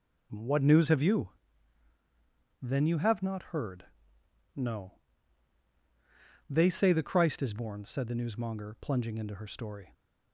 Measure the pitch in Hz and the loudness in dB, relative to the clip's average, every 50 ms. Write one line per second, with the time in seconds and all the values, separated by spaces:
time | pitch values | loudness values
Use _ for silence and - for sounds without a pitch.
0 | _ _ _ _ _ _ 107 104 113 123 143 147 135 143 151 165 160 143 160 131 | _ _ _ _ _ _ -12 -10 -4 0 0 4 6 8 8 8 8 6 2 2
1 | 143 180 226 175 107 - _ _ _ _ _ _ _ _ _ _ _ _ _ _ | 4 2 2 0 -2 -6 _ _ _ _ _ _ _ _ _ _ _ _ _ _
2 | _ _ _ _ _ _ _ _ _ _ _ _ 131 120 131 139 147 160 170 151 | _ _ _ _ _ _ _ _ _ _ _ _ -6 -2 0 2 2 2 2 2
3 | 165 220 226 - 190 190 190 185 - - - 156 120 98 92 92 - - _ _ | 2 0 0 0 -2 -6 -6 -6 -8 -6 -6 -6 -6 -6 -10 -14 -18 -20 _ _
4 | _ _ _ _ _ _ _ _ _ _ _ 147 127 120 113 104 95 92 - _ | _ _ _ _ _ _ _ _ _ _ _ -4 -4 -4 -4 -6 -8 -12 -18 _
5 | _ _ _ _ _ _ _ _ _ _ _ _ _ _ _ _ _ _ _ _ | _ _ _ _ _ _ _ _ _ _ _ _ _ _ _ _ _ _ _ _
6 | _ _ _ - - - - _ _ _ 135 156 170 185 175 - - 190 175 151 | _ _ _ -20 -20 -20 -20 _ _ _ 2 4 4 4 4 4 4 4 4 2
7 | 139 - - 180 170 160 - - 139 117 104 107 117 110 104 104 101 - - 143 | 0 0 2 2 2 2 2 -2 -4 -4 -2 -4 -6 -6 -6 -8 -10 -8 -6 -6
8 | 127 113 123 117 120 117 104 110 117 113 113 107 104 104 107 _ - - 143 127 | -4 -2 -2 -4 -4 -4 -4 -4 -6 -4 -4 -6 -8 -10 -12 _ -4 -2 0 0
9 | 113 113 107 110 110 104 101 92 107 104 - - 117 107 104 101 - - _ _ | 0 -2 -4 -4 -6 -6 -6 -8 -10 -12 -8 -8 -8 -8 -8 -12 -14 -20 _ _
10 | _ _ _ _ _ _ | _ _ _ _ _ _